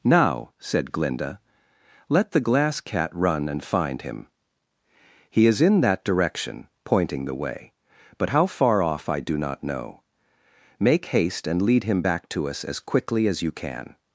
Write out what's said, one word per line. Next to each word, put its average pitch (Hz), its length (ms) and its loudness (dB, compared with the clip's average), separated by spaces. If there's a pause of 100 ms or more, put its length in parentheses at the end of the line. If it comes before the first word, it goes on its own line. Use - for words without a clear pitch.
"Now," 110 560 2
said - 320 -4
Glinda, 71 480 -4 (680)
"let 170 220 2
the 165 80 2
Glass 139 420 0
Cat 82 320 -4
run 82 340 0
and 73 160 -4
find 73 380 -2
him. 53 260 -10 (1000)
He 113 180 6
is 110 140 2
in 196 200 6
that 101 220 0
direction," 80 640 -2 (160)
pointing 82 420 0
the 67 100 -6
way, 67 380 -8 (440)
"but - 140 -2
how 151 160 2
far 117 360 2
off 78 260 -2
I 76 120 -2
do 76 180 -2
not 71 240 -4
know. 65 400 -8 (760)
Make 135 280 2
haste 90 400 -2
and 85 140 0
lead 117 240 2
him 98 180 0
back 85 300 -2
to 76 180 -4
us - 160 -8
as - 160 -6
quickly 117 460 0
as 92 160 -2
you 82 80 -2
can." 62 460 -12 (180)